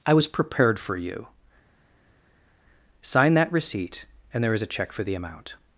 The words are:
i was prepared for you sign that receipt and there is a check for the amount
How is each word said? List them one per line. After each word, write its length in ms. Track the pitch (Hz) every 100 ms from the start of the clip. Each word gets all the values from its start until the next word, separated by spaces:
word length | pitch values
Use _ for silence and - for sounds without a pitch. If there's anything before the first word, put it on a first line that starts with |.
i 80 | -
was 140 | 156 147
prepared 520 | - 160 - 120 104
for 180 | - 92
you 300 | 87 - 113 _ _ _ _ _ _ _ _ _ _ _ _ _ _ _ _ _
sign 340 | - 131 143
that 180 | 160 160
receipt 520 | 170 - 104 90 - - - _
and 120 | 120
there 100 | 117
is 80 | 110
a 40 | 107
check 260 | - 95
for 100 | -
the 120 | 98
amount 400 | 92 87 82 - - _